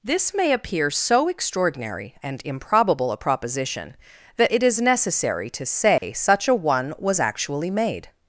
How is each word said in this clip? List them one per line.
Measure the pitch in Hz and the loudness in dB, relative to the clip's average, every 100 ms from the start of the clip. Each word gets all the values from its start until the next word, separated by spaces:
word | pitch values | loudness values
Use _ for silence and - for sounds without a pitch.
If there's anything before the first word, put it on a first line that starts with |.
This | 214 349 - | -2 -2 0
may | 403 349 | 0 2
appear | 254 - 170 147 | 0 -2 0 0
so | - - 240 320 | 0 2 4 2
extraordinary | 349 - 185 180 135 113 92 104 - | -2 -4 0 0 0 -8 -8 -10 -10
and | 139 135 | -8 -8
improbable | - 135 - 214 208 135 127 | -8 -10 2 2 4 2 0
a | 107 | -2
proposition | 151 131 120 135 131 - 76 - - - - - | -2 -2 -2 -4 -4 -6 -10 -16 -20 -20 -16 0
that | 233 | 2
it | 233 | 4
is | 247 220 | 2 4
necessary | 247 247 196 - 123 85 107 | 2 2 0 -2 -2 -2 -6
to | - 139 | -8 -6
say | - 214 175 90 | 0 4 4 0
such | - - 202 - | -4 2 2 4
a | 240 | 2
one | 156 127 131 - | 2 0 0 -4
was | 190 185 | -2 0
actually | 113 - - 143 175 | 0 -2 -4 -4 -2
made. | 202 226 95 - _ | -2 -2 -4 -10 _